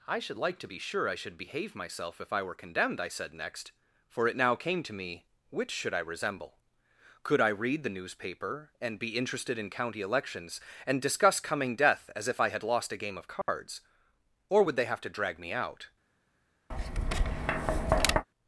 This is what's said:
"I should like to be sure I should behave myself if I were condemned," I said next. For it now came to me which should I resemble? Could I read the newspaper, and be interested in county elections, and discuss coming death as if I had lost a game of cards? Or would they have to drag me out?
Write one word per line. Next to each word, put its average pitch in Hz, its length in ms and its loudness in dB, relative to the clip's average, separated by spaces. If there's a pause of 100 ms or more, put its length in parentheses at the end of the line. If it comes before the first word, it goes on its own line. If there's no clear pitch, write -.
"I 180 100 -2
should 226 200 -6
like 170 220 -2
to - 80 -10
be 90 140 -12
sure 160 300 -2
I 90 80 0
should 90 200 -8
behave 139 380 -6
myself 90 460 -6
if 92 120 -6
I 101 80 4
were 90 140 -4
condemned," 143 460 0
I 87 80 -2
said 80 260 -6
next. - 380 -8 (340)
For 117 220 2
it 113 80 0
now 123 180 6
came 170 300 -2
to 110 80 -8
me 90 340 -8 (240)
which - 220 -4
should 110 200 -2
I 90 60 0
resemble? 85 580 -4 (680)
Could 139 160 4
I 110 80 8
read 120 340 0
the 123 60 -2
newspaper, 98 840 -8 (100)
and 113 160 -4
be 113 200 -4
interested 123 420 -2
in 101 120 -6
county 113 300 -4
elections, 98 600 -2 (260)
and 131 160 2
discuss 190 380 6
coming 135 340 0
death 135 400 4
as 107 140 -2
if 123 120 0
I 113 120 4
had 104 120 -4
lost 113 300 0
a 98 80 -8
game 101 160 -4
of 87 100 -10
cards? - 540 -4 (680)
Or 202 120 8
would 160 120 4
they 123 120 4
have 113 160 -2
to 95 120 -6
drag 92 240 0
me 87 140 -8
out? 107 380 -4 (2500)